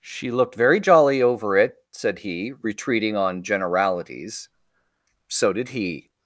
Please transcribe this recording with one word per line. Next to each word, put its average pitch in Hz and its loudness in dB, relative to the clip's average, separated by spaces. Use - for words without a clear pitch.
"She - -10
looked 123 0
very 127 4
jolly 151 6
over 110 2
it," 113 4
said 98 -4
he, 98 -8
retreating 110 -2
on 92 -2
generalities. 92 -2
"So 104 -2
did 120 -6
he." 95 -8